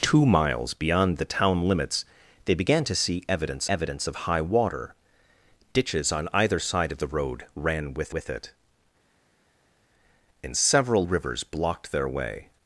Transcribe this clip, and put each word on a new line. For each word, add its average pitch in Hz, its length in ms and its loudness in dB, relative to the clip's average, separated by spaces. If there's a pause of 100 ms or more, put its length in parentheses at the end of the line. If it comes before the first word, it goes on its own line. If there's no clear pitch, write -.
Two 151 240 4
miles 73 480 4
beyond 87 440 2
the - 80 -2
town 92 420 2
limits 85 380 0 (400)
they 101 80 2
began 135 320 2
to 98 100 -4
see 87 340 -2
evidence 78 400 -2
evidence 78 380 -2
of 71 80 -4
high 82 260 -2
water. 90 540 0 (760)
Ditches 90 380 0
on 78 220 -4
either 98 260 2
side 85 320 -2
of 80 80 -8
the 76 80 -2
road 69 360 -4 (120)
ran 76 400 -4
with 78 200 -6
with 80 200 -6
it. - 220 -10 (1900)
In - 140 -10
several 120 500 4
rivers 71 420 -2
blocked 82 480 -4
their 69 160 0
way. 64 400 -6 (180)